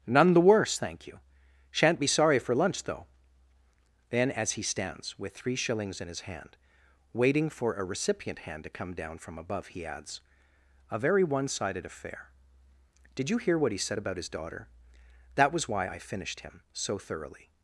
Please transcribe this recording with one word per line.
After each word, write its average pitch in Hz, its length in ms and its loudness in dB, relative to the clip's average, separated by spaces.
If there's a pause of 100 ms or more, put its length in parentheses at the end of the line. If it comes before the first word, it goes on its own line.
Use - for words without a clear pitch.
"None 151 260 8
the 170 80 10
worse, 190 380 6
thank 85 280 -8
you! - 120 -16 (500)
Shan't 165 300 4
be 143 80 2
sorry 151 320 6
for 120 160 0
lunch, 165 280 2
though." 82 220 -8 (1040)
Then, 127 220 2
as 110 220 -2
he 107 100 -6
stands - 560 -6
with 98 160 -8
three 127 200 -4
shillings 107 460 -4
in 92 60 -8
his 85 140 -10
hand, - 360 -12 (560)
waiting 139 360 4
for 117 260 -2
a 98 80 -4
recipient 98 560 -4
hand 78 240 -12
to 80 60 -12
come 90 240 -8
down 80 260 -10
from 82 180 -14
above, 85 300 -8
he 87 180 -10
adds: 76 360 -10 (680)
"A 110 80 -4
very 175 260 2
one 139 240 0
sided 95 380 -4
affair! - 460 -14 (840)
Did 135 160 -4
you 226 80 2
hear 170 220 2
what 139 120 4
he 98 60 -4
said 104 220 -4
about 101 200 -4
his 85 120 -8
daughter? 85 400 -8 (680)
That 143 180 6
was 170 160 -2
why 95 200 0
I 90 140 -6
finished - 420 -8
him - 220 -16 (100)
so - 260 -4
thoroughly." 78 520 -10 (140)